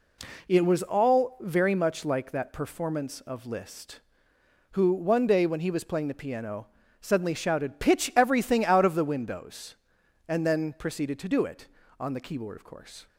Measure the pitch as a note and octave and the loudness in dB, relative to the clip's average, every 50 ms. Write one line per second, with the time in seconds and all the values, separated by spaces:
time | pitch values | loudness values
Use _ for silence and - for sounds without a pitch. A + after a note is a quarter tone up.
0 | _ _ _ _ - - - - - - F#3 F3+ F3 F3 F3+ E3+ F#3 - F#3+ G3+ | _ _ _ _ -18 -18 -18 -18 -2 4 4 4 6 6 2 2 0 -2 2 4
1 | A3 B3+ B3+ B3+ B3+ B3+ B3+ - A#3 G3 D3+ F3+ F3+ G3 G3 F#3 E3+ D#3+ D#3 - | 4 6 6 4 4 0 -6 -10 -10 -2 0 2 2 2 2 2 0 0 -2 -4
2 | - D3+ C3+ C3 C3 - - C3+ B2+ - - - D3 - - - E3+ D#3+ D#3+ D3+ | -4 -2 -2 -2 -4 -4 -6 -6 -6 -6 -6 -8 -8 -8 -6 -6 -6 -4 -4 -4
3 | C#3 C3 - - - - C3 A#2+ A#2 B2 A#2 G2 G2+ - - - - - - - | -6 -8 -10 -14 -12 -12 -12 -12 -8 -8 -8 -8 -8 -12 -18 -18 -18 -18 -20 -20
4 | _ _ _ _ _ _ _ _ _ _ _ _ _ _ - F#3+ G3 F3+ F#3 F#3+ | _ _ _ _ _ _ _ _ _ _ _ _ _ _ 0 2 2 2 2 0
5 | E3+ F3+ A3 B3 B3+ G#3+ G3+ F#3 F3 E3 D#3+ D#3 E3 F#3 E3+ E3 - - F3 D#3 | 2 2 2 2 4 4 4 4 4 2 0 -2 -2 -2 -2 -4 -4 -2 -4 -2
6 | D3+ C#3+ C#3 - D3 C#3 B2 A2+ A2+ G#2+ G#2 G#2 G#2+ _ _ _ _ _ _ _ | -2 -4 -6 -8 -8 -8 -8 -6 -6 -8 -8 -10 -12 _ _ _ _ _ _ _
7 | - - G#3 F#3+ F3+ F3 D#3 - - F3+ E3 D3+ C#3+ C#3 - _ - C4 F4 F4+ | -2 0 0 0 0 -2 -4 -2 -2 -2 0 0 -2 -6 -6 _ 2 2 2 2
8 | - - - A#3+ B3+ B3 C4+ B3 G#3 - B3 A#3 G#3+ E3+ F#3 F#3 F#3+ F#3 D#3 E3+ | 0 2 4 4 4 4 2 0 2 2 0 2 4 4 4 6 6 4 2 0
9 | D#3 C#3+ D3 C3+ A#2 G#2 G2 F2 - - - - - - - _ _ _ _ _ | 0 0 -2 -4 -4 -6 -8 -10 -10 -16 -16 -16 -18 -18 -20 _ _ _ _ _
10 | _ _ _ _ _ - D#3+ E3+ D#3+ D#3+ D#3+ D#3 D#3 D#3 C#3+ _ - E3 - - | _ _ _ _ _ -4 -2 0 2 2 2 2 0 -4 -6 _ -8 -6 -4 -4
11 | D3 C#3 C#3+ C3+ - F#3 C4+ C#4 D#3+ F2 - - - _ _ _ _ _ _ _ | -4 -4 -4 -8 -4 0 0 0 0 0 -4 -14 -20 _ _ _ _ _ _ _
12 | B2+ C#3 C3+ B2+ - - E3 B2+ A2+ G#2 G2 - - - - - - - - - | -6 -6 -6 -6 -8 -8 -8 -8 -8 -10 -12 -14 -16 -18 -20 -20 -20 -20 -20 -20
13 | - _ _ | -20 _ _